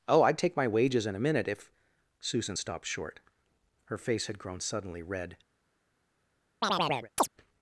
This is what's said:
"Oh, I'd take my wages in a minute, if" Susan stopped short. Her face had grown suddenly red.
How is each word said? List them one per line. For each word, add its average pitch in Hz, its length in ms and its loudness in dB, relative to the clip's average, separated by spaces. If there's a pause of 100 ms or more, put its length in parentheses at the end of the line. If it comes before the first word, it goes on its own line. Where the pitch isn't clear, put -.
"Oh, 147 160 8
I'd 143 140 6
take 175 200 0
my 135 100 2
wages 117 380 4
in 101 100 -2
a 98 40 -6
minute, 135 280 0
if" - 240 -6 (480)
Susan 104 380 -2
stopped - 300 -8
short. - 340 -8 (680)
Her 107 120 -6
face 110 300 -2
had 98 100 -8
grown 90 220 -10
suddenly 92 420 -6
red. 90 340 -8 (2250)